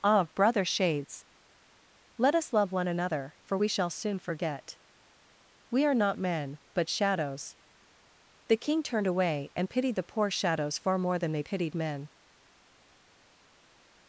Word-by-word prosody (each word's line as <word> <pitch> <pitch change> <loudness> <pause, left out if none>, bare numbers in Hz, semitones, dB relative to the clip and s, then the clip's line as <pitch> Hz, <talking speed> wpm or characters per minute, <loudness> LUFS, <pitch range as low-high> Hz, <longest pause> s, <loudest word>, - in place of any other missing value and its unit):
Ah, 200 -5 +5
brother 200 0 +4
Shades! 160 -6 0 0.9
let 265 +5 +5
us 330 -5 +1
love 205 -3 +4
one 180 -1 0
another, 170 -5 -2
for 195 - -2
we 205 +2 +3
shall 190 -4 +1
soon 205 +4 -2
forget. 165 -5 -5 0.9
We 265 +5 +4
are 285 -2 +4
not 205 -4 +3
men, 155 -6 -3
but 170 -2 0
Shadows." 160 -9 0 0.9
The 225 - +7
king 300 +8 0
turned 220 -9 -1
away, 175 -6 +1
and 180 +1 0
pitied 255 -3 0
the 180 -2 -3
poor 210 -3 0
Shadows 160 -6 0
far 190 0 +1
more 180 -1 +1
than 170 -2 -1
they 150 -1 -1
pitied 175 0 -3
men. 150 -3 -4
185 Hz, 145 wpm, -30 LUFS, 160-210 Hz, 0.9 s, The